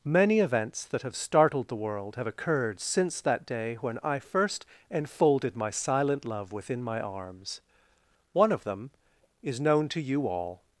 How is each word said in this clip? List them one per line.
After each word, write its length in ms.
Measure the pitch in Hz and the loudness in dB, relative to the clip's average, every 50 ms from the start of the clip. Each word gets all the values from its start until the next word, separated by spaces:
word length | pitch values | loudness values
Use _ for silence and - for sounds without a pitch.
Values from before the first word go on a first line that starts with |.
| _ | _
Many 360 | 143 156 180 196 208 220 220 | 2 4 4 6 6 6 4
events 460 | 202 139 123 113 110 117 - - - | 4 4 2 0 0 -2 -8 -12 -8
that 180 | - - 127 - | -4 -6 -4 -4
have 120 | 127 - | -6 -8
startled 520 | - - - - 156 156 147 147 135 117 | -8 -6 4 6 6 6 6 4 -2 -4
the 80 | - 127 | -4 -6
world 400 | 107 107 107 104 101 98 104 104 | -4 -4 -4 -4 -4 -6 -8 -8
have 100 | 123 123 | -6 -6
occurred 560 | 110 - - - 175 160 135 123 110 104 - | -6 -6 -6 -2 0 0 0 0 -2 -4 -6
since 400 | - - - 190 185 175 - - | -6 -2 0 0 0 0 -2 -2
that 240 | - 147 123 - - | 0 0 0 0 -2
day 320 | - 127 113 113 113 117 110 | -6 -6 -4 -4 -6 -6 -4
when 180 | - 123 113 - - | -6 -6 -6 -4 -4
I 140 | 151 143 | -4 -4
first 480 | 135 - - - 185 202 196 - - - _ - - _ _ | -4 -6 -4 0 0 0 0 -2 -10 -12 _ -20 -20 _ _
enfolded 680 | - 160 151 143 - - 175 151 139 135 - 123 - | -4 -4 -4 -4 0 4 6 6 6 4 0 -4 -4
my 140 | 117 107 107 | -2 -4 -4
silent 560 | - - - - 131 135 143 143 143 139 131 | -2 -4 -2 0 2 2 2 0 0 -2 -4
love 260 | 117 110 104 101 92 | -6 -6 -6 -6 -8
within 300 | 104 104 - - 131 123 | -8 -10 -6 -6 -6 -6
my 180 | 123 117 113 110 | -4 -4 -4 -4
arms. 640 | 110 104 95 98 92 92 92 92 98 - - - _ _ _ _ _ _ _ _ _ _ _ _ _ _ _ | -4 -6 -8 -8 -10 -12 -14 -14 -12 -12 -12 -12 _ _ _ _ _ _ _ _ _ _ _ _ _ _ _
One 180 | 170 208 220 | 4 4 4
of 120 | 190 - - | 4 -2 -2
them 260 | 107 98 98 113 139 _ _ _ _ _ _ _ _ _ _ - | -6 -8 -6 -10 -16 _ _ _ _ _ _ _ _ _ _ -8
is 180 | 160 123 117 | -6 -4 0
known 280 | 143 151 151 151 156 147 | 2 4 4 4 2 0
to 120 | - 170 | -4 -6
you 260 | 147 131 135 143 139 | -4 -2 -2 0 0
all. 360 | 104 90 87 87 87 90 - _ _ _ _ | -2 -2 -4 -4 -6 -10 -14 _ _ _ _